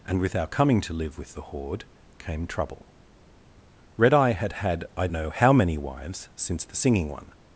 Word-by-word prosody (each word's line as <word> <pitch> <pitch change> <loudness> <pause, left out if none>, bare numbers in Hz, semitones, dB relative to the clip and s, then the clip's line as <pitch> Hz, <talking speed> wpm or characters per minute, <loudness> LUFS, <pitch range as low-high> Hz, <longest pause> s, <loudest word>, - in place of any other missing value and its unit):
And 95 -2 -1
with 95 +1 -2
our - - -1
coming 140 -7 +3
to 85 - -7
live 80 -3 -6
with - - -13
the - - -12
horde 70 -1 -9 0.3
came 85 +1 -7
trouble. - - -7 1.1
Red 120 +5 +6
Eye 135 -4 +7
had 105 -3 -3
had 85 -4 -3
I 90 +2 0
know 80 -1 -4
how 120 - +6
many 90 - +4
wives 75 +6 -10
since - - -4
the - - -17
Singing 100 - +2
One. 70 - -14
90 Hz, 190 wpm, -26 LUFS, 80-115 Hz, 1.1 s, Eye